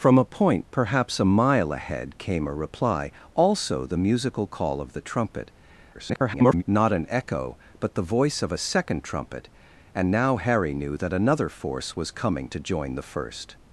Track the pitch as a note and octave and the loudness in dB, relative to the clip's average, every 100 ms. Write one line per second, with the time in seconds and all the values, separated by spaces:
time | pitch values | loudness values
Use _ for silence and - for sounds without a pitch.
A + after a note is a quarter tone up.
0 | C3+ C3 B2+ - G3 G2+ - - A2 C3+ | 8 6 6 2 2 2 0 -2 0 0
1 | A#2+ - G2 G2+ B2+ C3+ D#2+ C2+ - C#2 | -2 2 4 4 4 2 0 -4 -6 -8
2 | C2+ - - F2 C#2+ D2 D#2 - B2+ E2 | -8 -10 -4 -2 -2 -4 -8 -2 -2 0
3 | C#2+ - - - F#3 G#3 - C2+ C2 F2 | -4 -12 -6 2 2 2 -2 -4 -2 0
4 | G2 A#2+ B2+ - G2+ - E2 C#2 C2+ - | 2 2 -2 -4 -6 -4 -4 -2 -6 -10
5 | - C3 A2 - - - - - - - | -6 -4 -4 -6 -12 -18 -20 -20 -20 -18
6 | - - B2+ C3+ B2 F2 F2+ G#2 A2 F#2 | -8 -2 -2 4 6 6 2 4 4 2
7 | D#2 B2 - D2 B1+ A1+ - - G#2+ - | 0 -4 -2 -4 -4 -10 -20 -6 -4 -4
8 | E2+ A#2 D3 - E2+ E2 - F#2+ - D#2 | -2 2 2 0 -4 -4 -2 -2 0 -4
9 | - D2+ B1+ B1+ - - - - - F#2+ | -4 -8 -8 -12 -14 -20 -20 -20 -10 -2
10 | F#2 G#2+ C3+ A#2+ A#2+ A#2 E2 C#2+ C#2+ D2 | 2 2 2 2 2 2 2 -2 -4 -4
11 | F2+ F#2 A2+ D3+ E2+ - D#2 C2 - - | -2 2 2 2 0 -4 -6 -6 -6 -6
12 | D#2+ - A#2 D2 C#2 E2 C#2+ E2+ C#2 C2 | -8 -4 -2 -2 -4 -8 -4 -4 -4 -8
13 | - - A#1 - - - - | -8 -8 -8 -10 -16 -20 -20